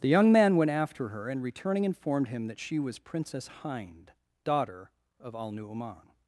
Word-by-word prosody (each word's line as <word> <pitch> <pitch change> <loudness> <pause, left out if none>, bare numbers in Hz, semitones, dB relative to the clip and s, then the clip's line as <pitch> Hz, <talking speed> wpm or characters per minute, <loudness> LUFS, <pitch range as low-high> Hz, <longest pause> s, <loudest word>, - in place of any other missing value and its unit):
The 130 - +2
young 200 +8 +9
man 210 -4 +8
went 160 -2 +5
after 150 -4 -2
her 110 +3 -8
and 135 -1 -4
returning 195 +11 -1
informed 145 - -1
him 115 -2 -6
that 110 -2 -10
she 155 - -4
was 130 -7 -5
princess 150 -6 -7
Hind, 105 - -11 0.3
daughter 110 -11 -1 0.3
of 120 -2 -13
Al 110 -1 -7
Nu'uman. 105 -3 -11
130 Hz, 180 wpm, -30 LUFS, 110-155 Hz, 0.3 s, young